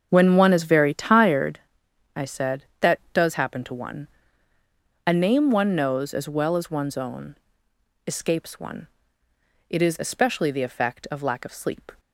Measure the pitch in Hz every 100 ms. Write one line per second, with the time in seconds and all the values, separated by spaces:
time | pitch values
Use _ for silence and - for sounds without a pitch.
0 | _ 180 185 180 190 175 160 160 147 151
1 | - 220 214 139 151 151 _ _ _ _
2 | _ - 139 - 131 135 _ _ 175 165
3 | _ 180 170 160 131 127 127 123 110 120
4 | 147 _ _ _ _ _ _ _ _ _
5 | - 175 185 269 294 214 202 175 139 131
6 | 143 - 147 147 151 175 170 151 143 135
7 | 127 135 143 143 _ _ _ _ _ _
8 | - - - 165 - - - - - _
9 | _ _ _ _ _ _ _ 165 170 160
10 | 165 - 247 - 160 139 123 - 120 -
11 | - 143 139 123 - - - - - -
12 | _